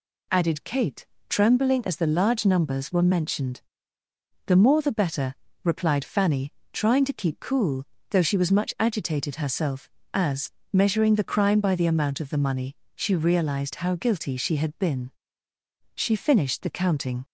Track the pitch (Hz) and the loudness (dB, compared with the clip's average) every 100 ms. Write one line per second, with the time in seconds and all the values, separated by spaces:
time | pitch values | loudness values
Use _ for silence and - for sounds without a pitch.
0 | _ _ _ 185 165 156 - 262 185 - | _ _ _ 0 2 -2 -4 -2 -2 -4
1 | - _ _ - 208 247 269 262 196 - | -20 _ _ 0 4 4 2 0 -2 -2
2 | 156 156 208 233 202 180 151 135 131 175 | 0 2 0 2 2 2 0 -2 -2 0
3 | 175 180 151 - 131 127 _ _ _ _ | 2 2 -2 -4 -6 -6 _ _ _ _
4 | _ _ _ _ - 180 220 311 294 220 | _ _ _ _ 2 4 6 4 0 -2
5 | 180 - 131 - - _ 170 160 170 143 | -2 -2 -4 -6 -20 _ -4 -2 0 0
6 | - - 190 135 139 - - - 214 262 | 0 0 0 0 -4 -12 -16 -4 0 2
7 | 277 - 170 - - 269 180 135 - - | 0 -2 -4 -4 -4 -2 0 -2 -8 -20
8 | _ 190 170 190 175 196 - - 226 220 | _ 0 2 0 2 2 0 -2 -2 -2
9 | - 151 147 139 143 - 151 135 - _ | -4 -4 -4 -4 -4 -2 -4 -4 -12 _
10 | - 196 165 139 - _ _ 185 202 220 | -6 -2 -2 -2 -8 _ _ 2 2 2
11 | 214 208 202 - 202 214 196 180 170 160 | 2 2 0 0 2 2 2 0 2 2
12 | 143 139 143 143 139 131 131 - _ - | 0 -2 -4 -2 0 -2 -6 -10 _ -10
13 | - 180 165 175 156 139 139 - 180 175 | -2 0 2 2 0 -2 -4 -4 -4 0
14 | 240 196 - 127 - 151 151 - 180 131 | -2 -2 -4 -6 -2 -2 -2 -2 -2 -2
15 | 123 _ _ _ _ _ _ _ _ - | -6 _ _ _ _ _ _ _ _ -10
16 | - 220 - 240 135 - 170 - 180 147 | -2 -2 2 2 2 -4 -6 -2 0 0
17 | 131 123 127 | -2 -6 -6